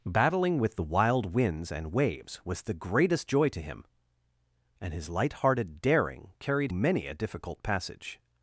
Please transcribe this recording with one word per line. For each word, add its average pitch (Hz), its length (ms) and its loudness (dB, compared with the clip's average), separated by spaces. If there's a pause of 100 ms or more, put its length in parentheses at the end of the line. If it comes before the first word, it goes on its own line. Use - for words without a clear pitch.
Battling 160 540 2
with 110 160 2
the 92 80 -2
wild 98 520 2
winds 87 360 0
and 78 220 -6
waves 113 500 -2
was 87 200 -6
the - 100 -4
greatest 123 540 0
joy 139 220 2
to 92 120 -6
him, 73 240 -10 (920)
and 90 140 -6
his 80 160 -8
light 95 240 0
hearted 117 460 0
daring 110 600 0
carried 139 320 -2
many 104 360 2
a 71 80 -8
difficult 87 480 -8
passage. - 580 -4 (220)